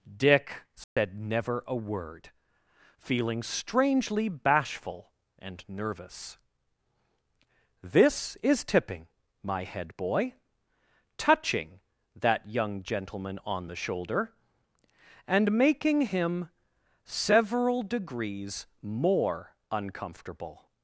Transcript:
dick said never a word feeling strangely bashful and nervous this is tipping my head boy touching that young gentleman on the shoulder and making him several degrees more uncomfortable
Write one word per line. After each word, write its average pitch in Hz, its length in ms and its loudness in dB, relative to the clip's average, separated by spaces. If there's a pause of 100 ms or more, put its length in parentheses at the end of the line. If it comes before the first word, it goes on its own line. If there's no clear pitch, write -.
(180)
dick 139 460 4 (120)
said 104 440 -2
never 113 480 -2
a 131 80 -4
word 95 560 -6 (680)
feeling 117 460 -2
strangely 233 840 0
bashful 135 840 -2 (240)
and 92 300 -12
nervous 98 720 -10 (1400)
this 160 540 4
is 269 260 2
tipping 90 460 -2 (340)
my 95 200 -2
head 87 340 -8
boy 135 360 -2 (840)
touching 98 640 2 (340)
that 110 320 2
young 104 340 -2
gentleman 95 640 -6
on 92 240 -4
the 90 80 -10
shoulder 107 580 -4 (960)
and 208 240 4
making 294 500 4
him 175 480 -2 (540)
several 240 800 2
degrees 120 840 -6 (140)
more 110 760 0 (120)
uncomfortable 92 1000 -8 (120)